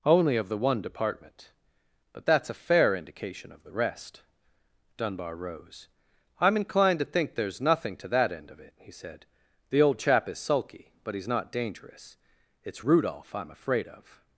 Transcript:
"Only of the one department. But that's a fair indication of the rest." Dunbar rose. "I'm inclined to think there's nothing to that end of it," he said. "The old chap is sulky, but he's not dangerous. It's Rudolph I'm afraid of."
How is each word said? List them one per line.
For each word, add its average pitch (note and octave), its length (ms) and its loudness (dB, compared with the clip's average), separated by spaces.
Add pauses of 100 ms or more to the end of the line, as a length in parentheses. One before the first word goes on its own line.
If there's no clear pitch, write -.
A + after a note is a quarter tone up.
"Only D#3+ 320 6
of G#2 140 -2
the G#2 80 -2
one A#2+ 240 0
department. - 680 -6 (600)
But - 120 -16
that's D#3+ 240 2
a A2+ 60 -8
fair D3 400 4
indication F2+ 560 -10
of D#2+ 120 -20
the - 80 -20
rest." - 520 -4 (720)
Dunbar F2+ 380 -6
rose. E2+ 520 -12 (520)
"I'm G#3 180 4
inclined G3 420 2
to C#3+ 60 0
think D#3+ 300 -2
there's G#2 260 -4
nothing C#3 360 0
to - 100 -14
that A2+ 240 2
end D#2 180 -12
of C#2+ 100 -18
it," - 180 -20
he - 140 -20
said. - 340 -16 (440)
"The C#3 120 4
old D3 180 4
chap B2+ 280 2
is F2+ 120 -10
sulky, - 520 -4 (120)
but G#2 120 -6
he's G2 120 -6
not A#2 240 -4
dangerous. - 680 -8 (460)
It's - 220 -12
Rudolph A2 520 0
I'm F#2+ 160 -8
afraid A2+ 380 -4
of." - 340 -20 (140)